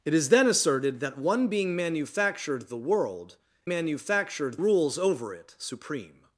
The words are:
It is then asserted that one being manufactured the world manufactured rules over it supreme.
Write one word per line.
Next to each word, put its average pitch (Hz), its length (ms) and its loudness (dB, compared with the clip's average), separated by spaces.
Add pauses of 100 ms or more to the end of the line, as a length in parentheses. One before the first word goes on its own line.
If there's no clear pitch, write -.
It 151 100 0
is 151 160 2
then 254 180 8
asserted 139 520 2
that 135 180 -4
one 202 300 0
being 190 280 0
manufactured 165 920 -2
the 120 80 -8
world 113 600 -2 (300)
manufactured 165 920 -2
rules 170 380 2
over 135 340 -2
it 85 240 -18
supreme. 107 640 -10 (200)